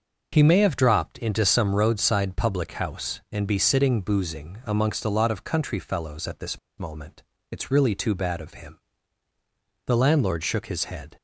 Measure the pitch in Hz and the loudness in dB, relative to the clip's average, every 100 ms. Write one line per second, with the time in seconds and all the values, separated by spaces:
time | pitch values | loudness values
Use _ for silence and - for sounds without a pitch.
0 | _ _ _ 156 151 185 208 139 127 101 | _ _ _ 4 6 6 4 4 4 4
1 | 80 - 113 104 101 - 101 98 110 107 | 0 -4 -2 0 2 2 2 2 2 2
2 | - 104 98 - 117 95 85 - 87 82 | 0 0 0 0 -2 -2 -6 -4 -6 -6
3 | - - _ 107 101 98 - 135 135 117 | -10 -10 _ -4 0 0 2 2 2 2
4 | 98 101 87 73 76 101 113 104 107 - | 2 0 0 -8 -10 -12 -2 0 0 0
5 | 110 104 113 107 - 160 - 95 - 90 | -2 0 0 -2 -2 -2 -2 -6 -4 -6
6 | 80 78 - 82 - - _ - 85 78 | -6 -8 -8 -8 -10 -10 _ -12 -10 -8
7 | 73 - _ _ _ - - 139 135 95 | -12 -16 _ _ _ -12 0 2 2 0
8 | 113 92 90 85 78 - - - _ _ | -2 -2 -2 -4 -8 -14 -16 -18 _ _
9 | _ _ _ _ _ _ _ _ - 120 | _ _ _ _ _ _ _ _ 0 2
10 | 135 156 101 85 - 110 - 87 - 78 | 4 4 2 0 -2 -4 -4 -6 -6 -8
11 | 76 - | -12 -16